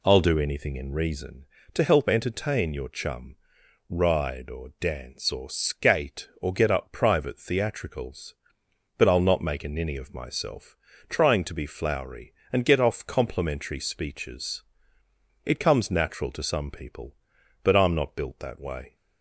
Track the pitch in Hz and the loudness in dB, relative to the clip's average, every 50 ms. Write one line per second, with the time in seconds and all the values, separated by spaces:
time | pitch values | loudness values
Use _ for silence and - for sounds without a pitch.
0 | _ 101 101 98 80 90 80 78 73 73 71 71 - 76 67 65 65 67 69 78 | _ 8 6 8 8 4 2 2 2 0 -2 -4 -4 -6 -6 -6 -6 -6 -2 -2
1 | 82 82 78 71 67 - - 65 67 _ _ _ _ - _ - 156 139 165 147 | -2 -2 -2 -6 -10 -14 -16 -18 -20 _ _ _ _ -6 _ -2 4 4 4 4
2 | - - 101 113 - 120 113 - - 147 143 123 90 80 73 71 65 64 - - | 6 4 2 2 0 -2 -6 -4 -4 -2 0 0 0 -2 -2 -6 -6 -8 -8 -6
3 | - 82 64 60 64 67 67 _ _ _ _ _ _ _ _ _ _ _ 85 85 | -6 -6 -6 -6 -12 -16 -20 _ _ _ _ _ _ _ _ _ _ _ -2 2
4 | 87 85 82 76 71 65 65 64 62 62 62 64 64 67 - _ 85 85 76 69 | 2 4 4 2 0 -2 -6 -8 -12 -12 -12 -14 -14 -16 -8 _ -2 -2 -2 -4
5 | 64 64 64 - - - 71 64 65 67 - - - - - _ - 123 101 82 | -10 -16 -16 -6 -6 -4 -4 -4 -8 -10 -8 -6 -6 -6 -6 _ 2 2 2 2
6 | 73 69 _ - - _ _ _ - 92 92 - 113 - 98 87 - _ - - | -2 -8 _ -16 -18 _ _ _ -4 -4 2 2 2 2 2 0 -2 _ -4 0
7 | 123 113 95 80 71 65 - - - - 90 92 101 110 - - - 78 - 71 | 2 2 2 2 -2 -6 -10 -12 -8 -4 -2 -2 -2 -2 -6 -8 -12 -10 -10 -10
8 | 64 65 69 - - - - _ _ _ _ _ _ _ _ _ _ _ _ - | -10 -10 -12 -16 -18 -18 -20 _ _ _ _ _ _ _ _ _ _ _ _ 4
9 | 117 98 90 90 90 92 90 - - 80 73 71 - 73 73 80 82 78 71 67 | 6 6 6 6 6 4 2 2 2 -4 -4 -4 -6 -6 -4 -4 -4 -4 -4 -6
10 | 64 - - 65 62 62 - - - 52 53 - - - _ _ _ _ - - | -10 -10 -12 -14 -12 -10 -10 -10 -10 -10 -12 -14 -18 -20 _ _ _ _ -20 -20
11 | - _ - - 165 143 120 98 82 - 80 78 73 71 - - 82 76 73 67 | -12 _ 2 4 6 6 6 4 2 -2 -4 -6 -6 -6 -6 -4 -2 -2 -2 -2
12 | 65 64 64 58 58 - _ _ _ _ - 123 120 - 143 127 127 117 - - | -6 -10 -12 -14 -16 -18 _ _ _ _ -2 0 4 4 4 6 6 2 2 0
13 | - - - 131 120 - - - 85 80 73 69 - - 76 71 - - - - | -14 -2 0 0 0 0 0 -2 -2 -2 -2 -4 -6 -8 -8 -8 -8 -8 -6 -6
14 | 82 73 69 - - - 62 58 - - - - _ _ _ _ _ _ _ _ | -8 -8 -8 -12 -14 -14 -12 -12 -10 -10 -10 -12 _ _ _ _ _ _ _ _
15 | _ _ _ _ _ _ _ _ _ - 156 - - 160 147 127 104 - 92 82 | _ _ _ _ _ _ _ _ _ -2 -2 2 4 4 4 4 4 2 2 0
16 | 80 76 - - 76 65 - - 73 - - 76 73 73 - - 69 - _ - | 0 0 -2 -6 -6 -6 -4 -6 -6 -4 -4 -4 -4 -6 -10 -12 -14 -14 _ -14
17 | 60 - _ _ _ _ _ _ _ _ _ _ _ 98 95 101 95 87 85 78 | -14 -14 _ _ _ _ _ _ _ _ _ _ _ 4 6 6 6 6 4 2
18 | 71 - _ - 71 65 - _ - 65 60 - 71 69 65 65 64 - _ _ | 0 -2 _ -6 -6 -6 -8 _ -12 -12 -12 -10 -10 -10 -10 -10 -12 -16 _ _
19 | _ _ _ _ | _ _ _ _